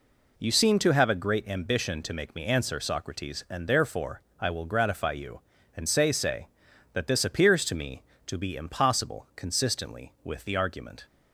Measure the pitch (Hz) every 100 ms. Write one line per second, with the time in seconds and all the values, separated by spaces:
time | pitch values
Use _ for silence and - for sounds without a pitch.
0 | _ _ _ _ 110 - 220 208 185 143
1 | 117 98 98 107 98 95 87 123 - 80
2 | - 80 73 85 85 127 - 76 - 76
3 | - 71 71 71 - 90 85 139 156 92
4 | 67 - _ _ 92 82 82 110 110 95
5 | 80 73 69 57 _ _ _ - 80 -
6 | 151 131 80 62 - _ _ - _ -
7 | 85 127 95 - 196 180 - 82 71 65
8 | _ _ - 90 95 71 82 - 135 120
9 | - - - - 95 - 127 - 64 60
10 | 65 _ - 78 - 95 92 78 60 -
11 | - _ _